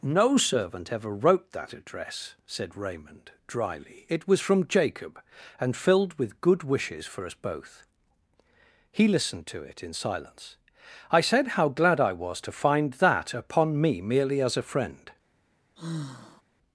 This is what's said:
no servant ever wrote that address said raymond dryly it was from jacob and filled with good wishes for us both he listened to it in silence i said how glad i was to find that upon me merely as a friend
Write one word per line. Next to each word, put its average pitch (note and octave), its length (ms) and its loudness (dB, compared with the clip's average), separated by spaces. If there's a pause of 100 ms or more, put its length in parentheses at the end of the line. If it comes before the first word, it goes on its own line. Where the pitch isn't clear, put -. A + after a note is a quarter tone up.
no G3+ 320 4
servant F#2+ 560 0
ever A2 220 -6
wrote D#3 380 2
that - 220 -10
address - 600 -12 (120)
said F#2 320 -8
raymond D#2+ 560 -12 (140)
dryly F2+ 600 -6
it E3 180 -2
was F#3+ 140 4
from F#3+ 260 2
jacob - 560 -2 (360)
and B2+ 160 -2
filled F#3+ 440 2
with A#2 200 -4
good F3 240 4
wishes B2 440 -4
for - 180 -10
us E2+ 80 -10
both - 500 -10 (1080)
he G#3+ 160 4
listened C3+ 400 0
to D#2+ 160 -12
it C2+ 200 -16
in E2 120 -12
silence - 600 -8 (540)
i E3+ 100 6
said B3 380 0
how D#3 100 4
glad D#3 300 2
i G#2+ 140 2
was F2 300 -8
to - 80 -10
find D3 440 0
that D#3 380 2
upon D3+ 480 0
me A#2+ 220 2
merely C3+ 360 0
as B2+ 160 0
a C3 80 0
friend F2 500 -6 (1600)